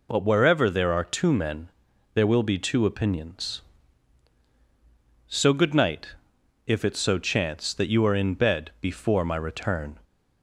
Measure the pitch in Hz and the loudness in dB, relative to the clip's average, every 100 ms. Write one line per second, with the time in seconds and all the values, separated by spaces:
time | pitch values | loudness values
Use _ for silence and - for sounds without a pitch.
0 | _ 107 98 107 139 165 113 90 90 85 | _ -2 2 4 6 4 2 2 2 0
1 | 87 - 175 123 78 76 82 _ _ _ | -2 -2 0 0 -2 -6 -12 _ _ _
2 | _ - 104 120 107 95 - 127 104 - | _ 0 2 2 2 -2 -2 0 0 0
3 | 107 90 80 - - - - _ _ _ | -2 -2 -6 -12 -12 -12 -16 _ _ _
4 | _ _ _ _ _ _ _ _ _ _ | _ _ _ _ _ _ _ _ _ _
5 | _ _ _ - 143 139 165 147 98 76 | _ _ _ 2 2 4 2 2 0 -2
6 | - - _ _ _ _ - 107 104 - | -14 -20 _ _ _ _ -4 -2 -2 -2
7 | - 92 - 113 82 78 - - 95 110 | -2 -2 0 -2 -2 -6 -10 -4 0 2
8 | 107 101 98 90 117 82 78 _ 92 - | 2 2 0 0 0 0 -6 _ -8 -4
9 | - 101 85 80 80 - - 87 73 76 | -2 0 0 -4 -6 -6 -4 -4 -6 -14
10 | _ _ _ _ | _ _ _ _